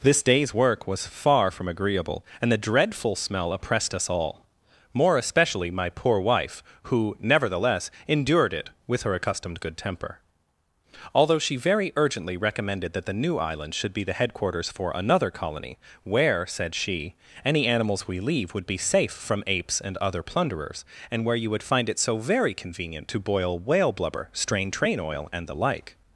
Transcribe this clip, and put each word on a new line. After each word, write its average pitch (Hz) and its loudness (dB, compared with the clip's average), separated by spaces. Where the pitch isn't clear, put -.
This 139 6
day's 131 6
work 120 2
was 95 -4
far 123 4
from - -6
agreeable, 90 -2
and 120 2
the 113 6
dreadful 117 2
smell 87 -2
oppressed - -2
us 92 -4
all, 85 -2
more 160 4
especially 117 2
my 90 -2
poor 117 2
wife, 98 0
who, 110 0
nevertheless, 110 2
endured 147 2
it 82 -6
with 120 0
her 104 0
accustomed 90 -4
good 82 -8
temper. - -8
Although 156 6
she 147 -2
very 185 0
urgently 98 0
recommended 98 -2
that 95 -4
the 98 -4
new 143 -2
island 80 -4
should 98 -4
be 101 -4
the 92 -4
headquarters - -2
for 90 -4
another 117 2
colony, 76 -8
where, 104 2
said 85 -6
she, 82 -4
"any 143 2
animals 110 0
we 92 -4
leave 113 -2
would 98 -4
be 95 -4
safe - 2
from - -2
apes 92 -2
and 95 -6
other 92 -2
plunderers, 104 -4
and 113 -2
where 117 2
you 113 -2
would 107 -2
find 123 2
it 110 -2
so 113 0
very 156 0
convenient 82 -10
to 113 -4
boil 92 0
whale 143 2
blubber, - -4
strain 98 -2
train 156 0
oil, 76 -6
and 85 -6
the - -10
like." 98 -2